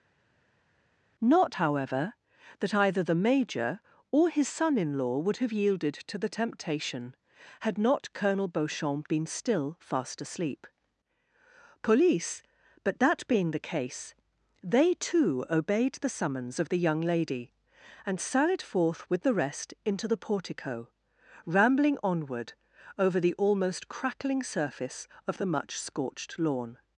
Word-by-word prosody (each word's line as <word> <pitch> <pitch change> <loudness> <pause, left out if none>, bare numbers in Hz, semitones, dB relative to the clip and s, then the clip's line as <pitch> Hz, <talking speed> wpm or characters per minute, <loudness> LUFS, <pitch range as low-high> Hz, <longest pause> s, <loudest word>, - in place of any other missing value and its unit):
Not, 320 +10 +5
however, 145 - 0 0.5
that 205 -1 -2
either 200 -2 +4
the 170 -1 +1
major 195 - +2 0.3
or 325 +6 +6
his 295 -4 +1
son 320 -5 +1
in 150 -7 -1
law 125 0 0
would 205 +8 0
have 255 -2 -1
yielded 200 -8 +1
to 205 - -9
the 220 - -1
temptation 150 - -4 0.4
had 220 -1 -2
not 245 +7 +2
Colonel 195 -1 +1
Beauchamp 150 -3 -2
been 160 -1 0
still 160 - -2
fast 130 -3 -5
asleep; - - -6 1.2
police 310 +10 +4 0.4
but - - -1
that 340 - +4
being 190 -10 +2
the 155 - -3
case, 125 - -6 0.5
they 280 - +5
too 295 - +1
obeyed 205 - +2
the 275 - -2
summons 130 - -4
of 170 - 0
the 180 - +1
young 160 -3 +2
lady, 160 -8 -1 0.5
and 190 -3 -2
sallied 310 - +2
forth 165 -4 -1
with 180 0 0
the 265 - +4
rest 145 - -2
into 210 +1 -1
the 230 0 +1
portico, 160 - -5 0.5
rambling 265 - +5
onward 145 - -3 0.4
over 190 -1 +3
the 175 -1 +2
almost 200 -2 +1
crackling 265 +1 -2
surface 145 - -4 0.2
of - - -3
the - - -2
much - - -2
scorched - - -6
lawn. 125 -7 -2
185 Hz, 135 wpm, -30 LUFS, 150-230 Hz, 1.2 s, or